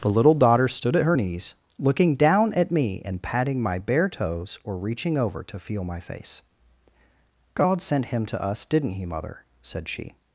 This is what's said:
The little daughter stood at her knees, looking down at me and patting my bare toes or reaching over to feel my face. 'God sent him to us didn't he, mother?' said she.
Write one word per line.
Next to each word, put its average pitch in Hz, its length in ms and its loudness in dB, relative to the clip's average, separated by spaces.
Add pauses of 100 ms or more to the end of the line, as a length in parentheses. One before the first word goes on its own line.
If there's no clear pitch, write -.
The 107 80 2
little 117 240 6
daughter 127 340 6
stood 127 280 -2
at 175 80 2
her 165 120 2
knees, 92 420 -2 (220)
looking 143 380 2
down 190 380 4
at 175 180 2
me 120 340 0
and 92 160 -4
patting 127 400 -2
my 92 180 0
bare 131 320 0
toes 85 540 -4
or 98 140 -6
reaching 117 400 -2
over 104 260 -2
to - 160 -12
feel 101 240 -6
my 87 160 -6
face. - 420 -12 (1120)
'God 180 280 2
sent 139 240 0
him 113 200 -2
to - 160 -6
us 98 240 -4
didn't 143 280 0
he, 95 120 -6
mother?' 82 400 -8 (160)
said 92 260 -8
she. 80 280 -10 (180)